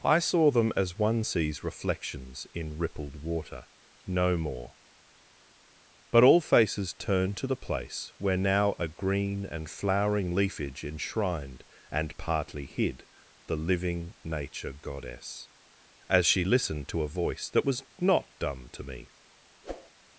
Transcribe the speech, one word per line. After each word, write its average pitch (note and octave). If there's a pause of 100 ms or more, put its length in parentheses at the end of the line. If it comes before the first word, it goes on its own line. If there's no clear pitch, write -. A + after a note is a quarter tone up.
I D3
saw E3
them A#2
as F#2
one A2
sees D#2+
reflections D2
in D#2
rippled D2+
water D2+ (420)
no F2+
more. C2 (1400)
But A#2
all D3+
faces A2
turned F#2+
to C3+
the G2+
place -
where F#2+
now G2
a G#2
green G2
and D#2+
flowering G2+
leafage F2
enshrined D2+ (260)
and D#2+
partly D2+
hid D2+ (420)
the E2
living E2+
Nature D2+
Goddess, C2 (600)
as F#2
she F2+
listened F2+
to E2
a D2+
voice D#2
that A#2
was C3 (160)
not F3 (100)
dumb C2+
to -
me. C2 (1080)